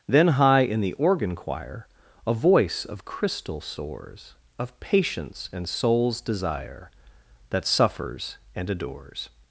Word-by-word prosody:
Then 160 +6 +7
high 135 -2 +7
in 110 -4 +1
the 95 -3 -1
organ 150 - +2
choir - - -9 0.4
A 115 - +2
voice 115 - +4
of - - -12
crystal - - -4
soars, - - -10 0.2
Of 125 0 -7
patience 160 - -1
and 90 -2 -6
soul's 120 +3 +2
desire, 90 - -5 0.6
That - - -1
suffers 60 +1 +1 0.2
and 90 +1 -5
adores. 95 -3 -7
115 Hz, 125 wpm, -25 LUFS, 90-135 Hz, 0.6 s, Then